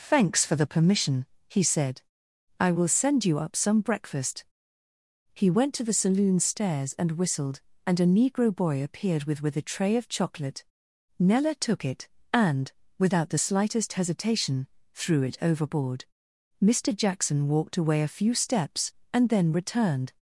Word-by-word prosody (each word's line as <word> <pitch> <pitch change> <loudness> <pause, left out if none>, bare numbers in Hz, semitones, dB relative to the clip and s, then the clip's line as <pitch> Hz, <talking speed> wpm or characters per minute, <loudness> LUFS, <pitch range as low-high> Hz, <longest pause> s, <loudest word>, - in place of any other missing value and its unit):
'Thanks 255 - +4
for 165 - -1
the 155 -1 +2
permission,' 160 -5 +2 0.2
he 200 - 0
said. 145 -5 +1 0.6
'I 180 - +3
will 175 0 +1
send 270 - +3
you 165 -6 +2
up 155 +5 -6
some 215 +1 +3
breakfast.' 160 - -4 0.9
He 195 -3 +2
went 255 +10 +2
to 255 - -3
the 225 -2 -2
saloon 190 -1 +3
stairs 160 - -1
and 170 -2 -2
whistled, 155 -5 -2 0.2
and 180 -1 +1
a 190 +9 +4
Negro 240 -4 +1
boy 160 -7 -1
appeared 155 0 -3
with 150 -1 -4
with 150 -1 -3
a 155 - -2
tray 195 +8 -1
of 240 -1 -3
chocolate. 160 -7 -5 0.5
Nella 245 +12 +3
took 215 - -2
it, 130 -1 -7 0.2
and, 145 - +2 0.2
without 180 -4 +1
the 155 - 0
slightest 210 +6 0
hesitation, 175 -6 -1 0.3
threw 160 -5 0
it 130 -1 -4
overboard. 150 -5 -2 0.6
Mister 235 +7 +3
Jackson 180 -8 0
walked 155 +5 -1
away 160 -3 +1
a 150 -1 -3
few 215 +4 +1
steps 240 - -1 0.2
and 245 -1 +4
then 190 -8 +3
returned. 170 - -1
175 Hz, 155 wpm, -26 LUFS, 150-210 Hz, 0.9 s, Thanks